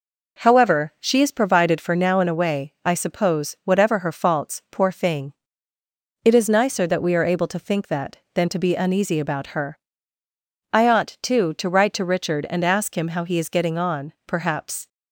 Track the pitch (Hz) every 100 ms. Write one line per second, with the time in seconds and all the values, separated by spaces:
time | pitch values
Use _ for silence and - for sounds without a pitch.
0 | _ _ _ - 233 247 233 151 156 _
1 | - 262 277 - 196 180 170 160 - 175
2 | 185 190 175 160 170 143 139 _ 175 175
3 | 175 - 196 156 147 - - 185 214 208
4 | 175 - 185 156 - - _ - 190 -
5 | 180 151 139 _ _ _ _ _ _ _
6 | _ _ 226 233 214 214 262 - 170 175
7 | 175 170 165 175 170 175 - 202 - 147
8 | 131 - _ - 175 175 180 170 180 190
9 | 202 156 147 139 139 160 143 - _ _
10 | _ _ _ _ _ _ _ 220 233 226
11 | - - - 254 170 156 185 190 208 -
12 | 180 185 - 151 151 175 170 196 208 -
13 | 165 170 170 175 160 175 170 165 180 151
14 | 143 _ - 175 170 151 - - - _
15 | _